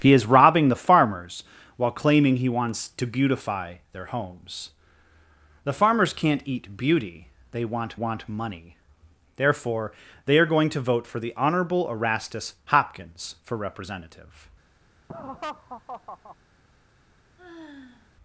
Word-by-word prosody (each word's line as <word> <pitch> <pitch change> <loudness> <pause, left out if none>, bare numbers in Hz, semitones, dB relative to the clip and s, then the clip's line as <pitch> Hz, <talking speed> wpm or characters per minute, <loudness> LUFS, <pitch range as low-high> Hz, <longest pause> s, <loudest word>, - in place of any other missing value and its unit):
He 135 +1 +8
is 130 -5 +6
robbing 140 +5 +7
the 120 - +2
farmers 100 - +3 0.3
while 120 -1 0
claiming 145 -1 +3
he 130 +1 -1
wants 120 -2 -4
to 125 - -3
beautify 125 -8 -3 0.2
their 95 -2 -13
homes. 90 -6 -10 0.9
The 140 - -3
farmers 215 +8 +3
can't 150 -4 -1
eat 125 -8 -8
beauty; 105 - -2 0.2
they 120 0 -5
want 115 -1 -7
want 115 0 -7
money. 100 -6 -10 0.6
Therefore 125 -6 -1 0.3
they 145 +2 +5
are 170 - +6
going 155 -1 +2
to 150 -1 -5
vote 120 -2 -2
for 120 - -9
the 115 0 -8
Honorable 175 +4 0
Erastus 110 -1 -4
Hopkins 85 +1 -1
for 120 - -7
Representative." 95 -5 -13
120 Hz, 115 wpm, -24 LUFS, 105-140 Hz, 0.9 s, He